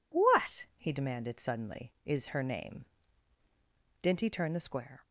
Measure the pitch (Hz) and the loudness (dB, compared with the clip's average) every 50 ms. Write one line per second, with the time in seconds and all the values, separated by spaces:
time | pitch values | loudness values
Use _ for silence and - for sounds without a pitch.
0 | _ _ - 339 403 494 494 - - - - - - _ _ _ - 160 139 139 | _ _ 2 6 8 8 8 6 4 0 -8 -8 -10 _ _ _ -4 -2 -2 0
1 | 139 135 123 120 117 120 117 - - - 120 113 113 104 - - 123 - _ _ | -2 -2 -2 -4 -6 -6 -4 -2 -2 -2 -2 -2 -4 -8 -8 -10 -12 -14 _ _
2 | _ - 147 139 - - - 143 131 131 123 85 - - - - 127 _ _ _ | _ -2 0 0 0 -2 -2 -2 -2 -2 -4 -6 -6 -10 -12 -14 -16 _ _ _
3 | _ _ _ _ _ _ _ _ _ _ _ _ _ _ _ _ _ _ _ _ | _ _ _ _ _ _ _ _ _ _ _ _ _ _ _ _ _ _ _ _
4 | - 175 185 175 226 220 - - 175 156 165 175 - - - 131 120 123 127 - | 2 2 2 4 0 0 0 0 -2 0 0 -2 -2 -2 -4 -6 -6 -8 -18 -20
5 | _ _ | _ _